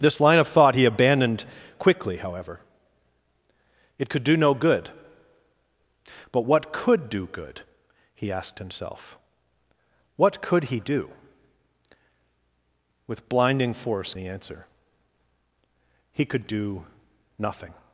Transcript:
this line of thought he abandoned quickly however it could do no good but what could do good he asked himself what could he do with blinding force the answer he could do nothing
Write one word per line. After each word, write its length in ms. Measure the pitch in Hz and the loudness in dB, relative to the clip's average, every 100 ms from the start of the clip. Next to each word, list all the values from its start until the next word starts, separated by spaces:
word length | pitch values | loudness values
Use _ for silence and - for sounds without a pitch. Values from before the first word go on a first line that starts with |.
this 180 | 147 - | 2 4
line 200 | 151 165 | 6 6
of 80 | 147 | 4
thought 260 | 165 143 | 6 6
he 120 | 127 | 6
abandoned 600 | 127 110 127 139 123 110 - - - _ | 2 4 4 4 0 -2 -8 -20 -20 _
quickly 380 | 185 175 107 87 | 2 2 -4 -8
however 440 | 95 90 82 76 _ _ _ _ _ _ _ _ _ _ _ _ _ - | -8 -10 -14 -18 _ _ _ _ _ _ _ _ _ _ _ _ _ -10
it 100 | 139 | -4
could 160 | 147 | -2
do 120 | 120 160 | 0 4
no 180 | 147 | 4
good 340 | 131 165 110 - - - _ _ _ _ _ _ _ _ _ - - - | 2 2 0 -4 -20 -20 _ _ _ _ _ _ _ _ _ -20 -20 -4
but 100 | 127 | -4
what 300 | 117 151 - | 2 0 0
could 380 | - - 226 123 | -4 0 0 0
do 180 | 104 90 | -8 -8
good 320 | - 76 - - _ _ _ _ | -12 -14 -18 -20 _ _ _ _
he 180 | _ 104 | _ -8
asked 260 | 95 - - | -8 -10 -16
himself 600 | 95 - - - - - _ _ _ _ _ _ _ _ _ - | -14 -12 -12 -14 -20 -20 _ _ _ _ _ _ _ _ _ 0
what 240 | 196 - | 0 0
could 240 | - 175 | -2 -2
he 160 | 143 123 | 0 -6
do 300 | 101 143 78 - _ _ _ _ _ _ _ _ _ _ _ _ _ _ _ _ _ _ - | -4 -4 -6 -16 _ _ _ _ _ _ _ _ _ _ _ _ _ _ _ _ _ _ -12
with 220 | 113 _ | -12 _
blinding 460 | 127 123 135 123 | 2 2 2 -2
force 400 | 117 123 101 92 | -4 -6 -6 -6
the 160 | 95 92 | -10 -12
answer 380 | 95 - 78 - _ _ _ _ _ _ _ _ _ _ _ _ _ _ | -12 -14 -18 -20 _ _ _ _ _ _ _ _ _ _ _ _ _ _
he 120 | - | -6
could 220 | 143 123 107 | -4 -4 -4
do 400 | 107 104 95 80 _ _ _ _ - | -6 -6 -8 -14 _ _ _ _ -8
nothing 380 | 104 - 85 - _ | -8 -8 -20 -20 _